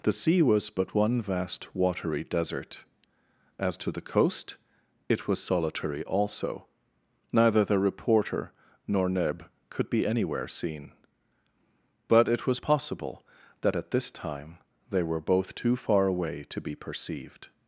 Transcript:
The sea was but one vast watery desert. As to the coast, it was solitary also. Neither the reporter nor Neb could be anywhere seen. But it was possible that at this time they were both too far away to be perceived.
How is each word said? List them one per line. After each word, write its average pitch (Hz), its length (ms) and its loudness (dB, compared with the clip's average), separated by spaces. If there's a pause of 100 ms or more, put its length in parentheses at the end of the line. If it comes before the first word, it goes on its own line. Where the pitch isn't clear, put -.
The 110 80 4
sea 175 300 2
was 107 300 4
but - 240 -2
one 110 260 2
vast 92 540 -4
watery 85 480 0
desert. 82 640 -4 (720)
As 92 180 0
to - 140 -4
the 85 100 -6
coast, - 560 0 (500)
it 110 200 0
was 98 160 0
solitary 80 640 -2
also. 95 600 -2 (640)
Neither 113 320 6
the 101 140 2
reporter 98 760 0 (360)
nor 95 220 2
Neb 85 380 -2 (220)
could - 200 -4
be 110 180 0
anywhere 85 400 -2
seen. 78 460 -6 (1120)
But 113 200 6
it 117 200 0
was 127 120 0
possible 87 680 -2 (360)
that 98 160 0
at 85 160 -4
this 131 200 0
time 76 480 -10 (320)
they 95 120 0
were 80 180 -2
both 92 360 0
too 120 220 0
far 101 320 2
away 80 360 -2
to - 160 -8
be 78 140 -8
perceived. 73 760 -10 (200)